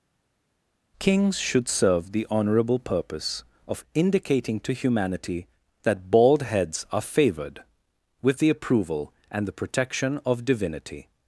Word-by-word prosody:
Kings 195 -1 +3
should 125 -1 +1
serve 90 -3 +2
the 110 +1 -2
honorable 110 +3 +2
purpose 80 -9 -4 0.2
of - - -7
indicating 145 - +1
to 130 - -3
humanity 95 -9 -2 0.4
that 95 -4 -1
bald 125 +8 +7
heads 95 -10 -2
are - - -1
favored - - 0 0.6
with 135 +2 +2
the 155 +1 +4
approval 105 - -1 0.2
and 105 -1 -4
the - - -5
protection 130 +2 -2
of 120 -1 -1
Divinity. 105 - -3
120 Hz, 120 wpm, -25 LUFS, 100-135 Hz, 0.6 s, bald